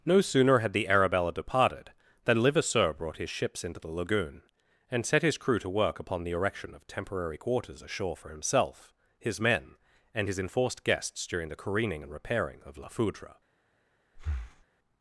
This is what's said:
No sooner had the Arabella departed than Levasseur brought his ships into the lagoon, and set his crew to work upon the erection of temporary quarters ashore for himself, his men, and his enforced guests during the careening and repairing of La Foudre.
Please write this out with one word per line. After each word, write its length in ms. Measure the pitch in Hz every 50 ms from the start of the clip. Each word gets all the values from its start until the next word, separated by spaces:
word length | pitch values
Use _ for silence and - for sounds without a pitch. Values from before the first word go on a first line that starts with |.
| _
No 160 | 160 180 196
sooner 400 | 185 - - 135 127 131 135 120
had 140 | 110 107 95
the 140 | 101 107
Arabella 440 | 87 98 98 95 92 98 90 87 85
departed 600 | 82 82 - - - 131 127 107 71 - - - - _ _ _ _ _ _
than 160 | - 120 113
Levasseur 520 | 117 143 143 165 - - - 120 98 80 76
brought 240 | - 82 80 80
his 120 | - 87 -
ships 340 | - - 127 117 _ - -
into 160 | 87 82 -
the 120 | - 82
lagoon, 500 | 80 87 90 87 107 104 87 71 71 82 _ _ _ _ _ _ _ _ _ _
and 160 | 127 120 113
set 160 | - - 156
his 160 | 165 160 -
crew 220 | - - - 123 95
to 100 | - 92
work 300 | 92 104 104 85 - -
upon 240 | - - 95 87 85
the 80 | 85
erection 420 | 85 85 95 98 - - - - -
of 140 | - _
temporary 500 | - - - 95 - 101 92 87 82 76
quarters 460 | - - 117 123 120 - - 69 71 67
ashore 340 | - - - 101 90 76
for 120 | - - 78
himself, 640 | 78 78 78 - - 131 101 67 - - - - _ _ _ _ _ _
his 200 | - 117 95 -
men, 360 | 110 117 113 80 67 - - _ _ _ _ _ _ _ _
and 140 | 113 101
his 140 | 101 95 95
enforced 460 | 95 90 - 127 127 120 - - _
guests 420 | - 95 78 - - _ - -
during 220 | - - 90 82 78
the 80 | 76
careening 460 | - - 104 98 107 117 104 82 76
and 100 | 71 69
repairing 480 | 73 73 - - 120 110 90 69 62 - -
of 120 | - 71
La 100 | - -
Foudre. 480 | - - - 117 98 - - - 73 - _ _ _ _ _ _ _ _ _ _ _ _ _ _ _ _ - - - - - - - - _ _ _ _ _ _ _ _ _